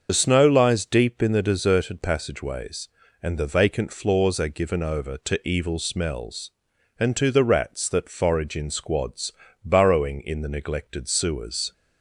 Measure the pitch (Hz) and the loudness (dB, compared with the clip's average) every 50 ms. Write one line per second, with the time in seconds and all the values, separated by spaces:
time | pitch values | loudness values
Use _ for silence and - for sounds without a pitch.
0 | _ - 120 - - 131 127 131 143 151 139 131 123 123 120 107 - _ - 117 | _ -2 -2 0 2 4 6 6 6 8 8 6 6 6 4 2 0 _ 4 4
1 | 123 120 _ _ - - 110 107 95 104 98 90 - 101 95 92 85 - 90 85 | 4 4 _ _ 0 2 2 0 2 0 -2 2 2 2 2 2 0 -2 -10 -8
2 | - 95 82 76 - - 73 - - 69 65 65 52 - - - - _ _ _ | -4 -4 -4 -4 -4 -10 -12 -10 -8 -8 -8 -8 -10 -10 -12 -14 -14 _ _ _
3 | _ _ _ _ - 82 87 80 107 71 - 90 101 101 - - 107 - - - | _ _ _ _ -6 -4 -2 -2 -4 0 4 4 4 4 2 -2 -6 -6 -8 -4
4 | - 104 95 95 95 95 87 - 80 78 76 - 85 80 92 87 82 78 78 76 | 0 0 2 4 4 2 2 0 -4 -4 -4 -6 -6 -4 -2 -4 -2 -2 -4 -4
5 | 67 67 67 67 _ - 95 - _ 80 90 90 80 85 82 80 - - - 92 | -6 -8 -12 -10 _ -4 -4 -4 _ -2 -2 -2 -2 -2 -6 -4 -6 -6 -4 -4
6 | 85 80 69 60 60 55 - - - - _ _ _ _ _ _ _ _ _ _ | -4 -4 -4 -8 -10 -12 -14 -14 -16 -16 _ _ _ _ _ _ _ _ _ _
7 | 113 123 120 - 139 135 123 139 131 117 104 73 58 - _ - - - - 90 | -2 -2 0 0 -2 2 4 2 4 4 2 2 2 -4 _ -8 -6 -2 -2 -2
8 | - - - - 92 87 82 80 78 73 - 80 73 76 - - - - 82 71 | -2 -4 -6 -2 0 0 2 0 -2 -4 -6 -6 -6 -6 -8 -10 -6 -4 -4 -2
9 | 65 60 - - - - _ _ - - _ _ _ 80 90 92 98 95 90 78 | -2 -4 -8 -10 -12 -12 _ _ -20 -20 _ _ _ 2 4 6 6 6 4 2
10 | 71 69 67 71 - - 78 76 76 73 71 73 69 73 76 73 - _ - 76 | 0 -2 -6 -8 -8 -8 -6 -6 -6 -6 -6 -6 -6 -6 -6 -6 -8 _ -12 -10
11 | 65 - - - - 87 76 62 57 55 - - - - _ _ _ _ _ _ | -8 -4 -4 -2 -2 -2 -4 -4 -8 -8 -8 -8 -8 -8 _ _ _ _ _ _